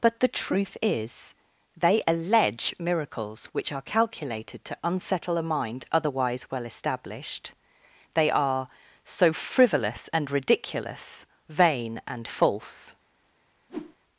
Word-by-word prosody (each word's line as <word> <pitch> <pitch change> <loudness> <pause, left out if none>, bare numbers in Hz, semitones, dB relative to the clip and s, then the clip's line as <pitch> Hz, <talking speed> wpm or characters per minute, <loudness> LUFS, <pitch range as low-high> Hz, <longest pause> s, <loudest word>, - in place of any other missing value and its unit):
But 230 -1 +4
the 255 - +5
truth 195 -5 -1
is, 115 - -1 0.4
they 195 +6 +5
allege 165 - +3
miracles 145 -11 -3
which - - -1
are 135 -1 -5
calculated 155 - -2
to - - -6
unsettle 175 0 0
a 165 - 0
mind 130 -7 -2
otherwise 130 -6 0
well 130 -2 -4
established, 120 - -4 0.6
they 155 -2 +4
are 130 -3 +2 0.4
so 175 -3 +4
frivolous 160 - +3
and 160 -4 0
ridiculous, 140 -1 0 0.2
vain 140 -9 +3
and 115 -2 -7
false. - - 0
155 Hz, 110 wpm, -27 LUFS, 125-175 Hz, 0.6 s, the